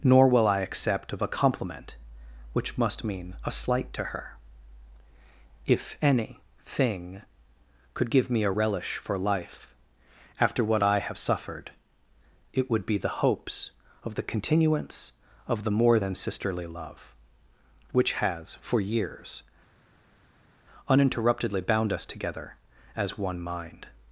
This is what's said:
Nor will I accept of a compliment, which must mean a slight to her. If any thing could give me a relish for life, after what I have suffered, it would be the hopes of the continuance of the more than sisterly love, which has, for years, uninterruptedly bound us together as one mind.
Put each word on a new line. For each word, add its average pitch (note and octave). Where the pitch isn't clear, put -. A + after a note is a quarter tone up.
Nor C3
will A#2+
I G2
accept -
of G2
a G#2
compliment, -
which -
must A#2
mean F#2
a B2
slight -
to G2+
her. -
If -
any C3
thing F#2+
could A#2+
give A#2+
me A#2
a G2+
relish G2+
for G2+
life, F#2+
after A#2+
what G#2+
I G2+
have -
suffered, -
it C3
would A2
be G#2
the -
hopes -
of A2+
the G#2
continuance D3+
of A2
the A2
more A#2
than G2
sisterly F2+
love, E2
which B2+
has, E2+
for A2+
years, G2+
uninterruptedly A#2+
bound A2
us F2+
together E2+
as G2+
one F#2
mind. E2+